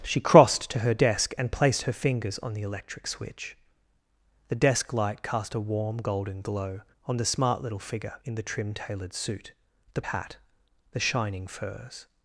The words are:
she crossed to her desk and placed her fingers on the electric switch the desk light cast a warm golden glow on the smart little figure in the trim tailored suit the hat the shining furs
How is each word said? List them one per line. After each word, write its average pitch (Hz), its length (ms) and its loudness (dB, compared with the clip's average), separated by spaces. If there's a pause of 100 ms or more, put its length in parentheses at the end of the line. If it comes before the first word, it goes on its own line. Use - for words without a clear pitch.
she - 160 -2
crossed - 520 10
to - 80 -2
her 113 160 2
desk 113 420 2
and 123 140 -2
placed - 320 2
her 127 100 -2
fingers 117 460 -2
on 110 140 -8
the 107 100 -6
electric - 420 -10
switch - 520 -10 (880)
the - 80 -2
desk 127 380 2
light 107 280 -2
cast - 340 -4
a 117 40 -2
warm 107 380 -2
golden 98 440 -4
glow 98 400 -4 (240)
on 123 120 -2
the 117 80 0
smart 123 360 0
little 110 180 -6
figure - 440 -10
in 117 120 -8
the 110 80 -6
trim 104 300 -6
tailored 95 400 -8
suit - 400 -8 (400)
the - 100 -4
hat - 340 -8 (540)
the - 80 -4
shining 98 480 -2
furs 107 600 -12 (180)